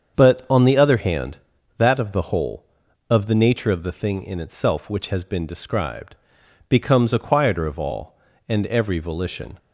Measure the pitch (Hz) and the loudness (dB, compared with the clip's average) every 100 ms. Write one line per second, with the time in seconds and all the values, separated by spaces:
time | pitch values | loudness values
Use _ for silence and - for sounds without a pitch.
0 | _ - 131 127 - 131 127 135 143 120 | _ 4 6 4 2 4 4 6 4 4
1 | 95 78 65 - _ _ _ - 117 135 | 0 -2 -6 -12 _ _ _ 0 2 2
2 | 104 98 - 90 65 53 _ _ _ _ | -2 -4 -2 -2 -4 -8 _ _ _ _
3 | _ 113 104 110 113 123 113 90 87 - | _ 0 2 4 4 2 -2 -2 -4 -6
4 | 104 95 - 92 80 - 120 78 - 101 | -4 -4 -6 -10 -10 -4 -2 -2 -4 -8
5 | - 95 87 92 80 76 - 110 73 57 | -4 -6 -4 -6 -6 -10 -6 -4 -4 -8
6 | - - _ _ _ _ _ 123 - 127 | -16 -20 _ _ _ _ _ 0 2 2
7 | 117 120 - 143 139 85 78 76 69 55 | 2 -2 0 0 2 -2 -4 -6 -6 -8
8 | - _ _ _ - 107 98 117 104 87 | -12 _ _ _ -4 -4 0 -2 -2 -4
9 | 82 80 90 - 57 - _ | -4 -6 -6 -8 -14 -16 _